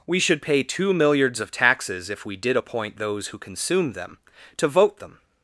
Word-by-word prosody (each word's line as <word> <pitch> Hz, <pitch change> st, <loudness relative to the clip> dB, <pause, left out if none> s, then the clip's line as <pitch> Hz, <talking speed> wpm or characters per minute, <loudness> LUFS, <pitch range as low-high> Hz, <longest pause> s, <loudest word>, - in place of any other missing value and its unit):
We 175 Hz, +3 st, +1 dB
should 175 Hz, -4 st, +3 dB
pay 140 Hz, -4 st, +1 dB
two 190 Hz, +7 st, -1 dB
milliards 145 Hz, -7 st, +3 dB
of 110 Hz, -, -6 dB
taxes 90 Hz, +2 st, +2 dB
if 100 Hz, -, -9 dB
we 105 Hz, -2 st, -9 dB
did 125 Hz, +7 st, -1 dB
appoint 110 Hz, -3 st, -4 dB
those 105 Hz, -2 st, -5 dB
who 105 Hz, -, -13 dB
consume 135 Hz, -, -2 dB
them -, -, -12 dB, 0.4 s
to 160 Hz, -, +2 dB
vote 200 Hz, +6 st, +3 dB
them. -, -, -18 dB
135 Hz, 200 wpm, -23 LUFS, 105-175 Hz, 0.4 s, should